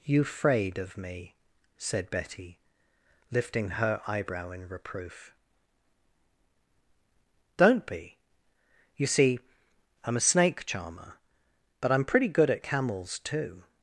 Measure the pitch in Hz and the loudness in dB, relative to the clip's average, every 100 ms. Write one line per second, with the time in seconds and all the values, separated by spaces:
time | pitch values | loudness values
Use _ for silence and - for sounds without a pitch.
0 | - 143 143 - 151 120 98 92 92 - | 2 2 2 0 2 2 0 -4 -10 -10
1 | 92 90 85 _ _ _ _ _ - 104 | -12 -12 -14 _ _ _ _ _ -6 -4
2 | 92 90 - - 90 87 _ _ _ _ | -2 -6 -6 -14 -16 -20 _ _ _ _
3 | _ _ _ 120 - 117 101 95 113 107 | _ _ _ -4 -2 -4 -4 -2 0 -2
4 | - 104 98 90 90 90 92 92 - 98 | -4 -6 -4 -8 -10 -12 -12 -12 -10 -10
5 | 90 - - _ _ _ _ _ _ _ | -12 -16 -20 _ _ _ _ _ _ _
6 | _ _ _ _ _ _ _ _ _ _ | _ _ _ _ _ _ _ _ _ _
7 | _ _ _ _ _ - 185 254 - 87 | _ _ _ _ _ 6 6 6 -2 -12
8 | - _ _ _ _ _ _ _ _ - | -12 _ _ _ _ _ _ _ _ -6
9 | 139 - 135 123 _ _ _ _ _ _ | 0 6 4 4 _ _ _ _ _ _
10 | - 120 - 180 175 - - 98 85 87 | -4 2 4 6 4 2 -8 -8 -10 -14
11 | - - _ _ _ _ _ _ 127 131 | -18 -20 _ _ _ _ _ _ 2 2
12 | 135 262 247 160 147 110 - 139 131 98 | 4 2 4 4 4 2 -2 -2 0 -4
13 | 87 - - 156 120 90 - _ | -8 -10 -6 -6 -6 -12 -20 _